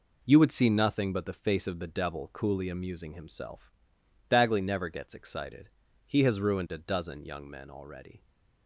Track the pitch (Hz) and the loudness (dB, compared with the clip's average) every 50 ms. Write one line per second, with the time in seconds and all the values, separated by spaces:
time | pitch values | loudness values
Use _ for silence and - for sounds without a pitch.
0 | _ _ _ _ _ 123 139 156 156 131 - - 127 117 107 107 110 104 - - | _ _ _ _ _ 8 8 8 8 6 4 4 4 4 6 4 4 2 2 0
1 | 101 95 92 95 82 92 92 _ _ 107 101 95 - 98 90 85 90 82 - - | -2 -2 -2 -4 -4 -6 -12 _ _ 0 0 2 0 -4 -6 -6 -8 -6 -4 -2
2 | 90 87 85 76 69 - - - - 104 101 92 92 92 87 90 92 92 90 80 | -2 -2 -4 -6 -10 -10 -6 -2 0 0 0 0 -2 -4 -4 -6 -6 -6 -8 -8
3 | 85 76 76 - 76 - - - 60 55 58 - - _ _ _ _ _ _ _ | -10 -12 -12 -14 -14 -14 -12 -12 -12 -12 -12 -18 -20 _ _ _ _ _ _ _
4 | _ _ _ _ _ _ 123 120 120 110 113 101 92 95 98 95 90 85 78 73 | _ _ _ _ _ _ 4 4 4 4 2 0 0 -2 -2 -2 -4 -6 -8 -10
5 | 65 _ - - - - - 85 71 65 58 65 - - _ _ _ _ _ _ | -12 _ -16 -18 -16 -10 -8 -8 -8 -8 -12 -16 -20 -20 _ _ _ _ _ _
6 | _ _ - 143 135 131 107 98 101 104 101 95 90 - - 78 76 - 98 90 | _ _ 2 4 4 4 2 2 0 0 0 0 -2 -6 -8 -12 -4 -2 -2 -2
7 | 85 82 71 73 73 76 73 71 71 71 71 67 67 69 67 69 71 73 73 65 | -2 -6 -12 -12 -12 -12 -12 -12 -12 -14 -14 -16 -16 -16 -16 -16 -16 -16 -16 -16
8 | 67 - - - _ _ _ _ _ _ _ _ _ | -18 -20 -20 -20 _ _ _ _ _ _ _ _ _